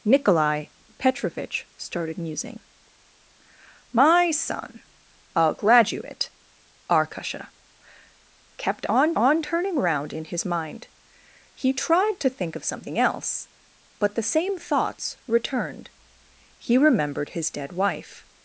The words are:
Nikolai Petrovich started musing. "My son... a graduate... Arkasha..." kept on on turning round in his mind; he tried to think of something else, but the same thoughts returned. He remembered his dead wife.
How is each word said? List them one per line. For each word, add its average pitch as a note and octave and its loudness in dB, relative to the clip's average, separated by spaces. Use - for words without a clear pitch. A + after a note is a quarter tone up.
Nikolai D3+ 4
Petrovich - -2
started D#3+ -8
musing. D#3+ -8
"My E4 4
son... - -6
a E3 4
graduate... - 2
Arkasha..." E3 0
kept - -4
on D4 2
on D4+ 2
turning F4 -2
round D#3 0
in D#3+ -6
his E3+ -6
mind; D#3+ -4
he C4 0
tried F#4 0
to C4+ 0
think E3 -4
of D3 -8
something D#3+ -6
else, - -2
but G3+ 0
the A3 -2
same F4+ 0
thoughts - -4
returned. A3+ -2
He A#3+ 0
remembered D3 2
his E3 -4
dead C#3 -8
wife. F3+ -4